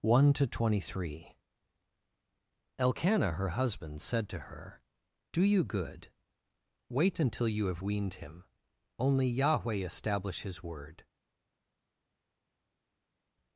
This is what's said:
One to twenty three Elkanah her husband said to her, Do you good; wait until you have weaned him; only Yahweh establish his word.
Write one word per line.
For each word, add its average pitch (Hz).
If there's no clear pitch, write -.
One 135
to 139
twenty 107
three 80
Elkanah 131
her 90
husband 85
said 113
to 90
her, -
Do 170
you 202
good; 90
wait 156
until 120
you 104
have 87
weaned 101
him; 82
only 131
Yahweh 120
establish 98
his 95
word. 78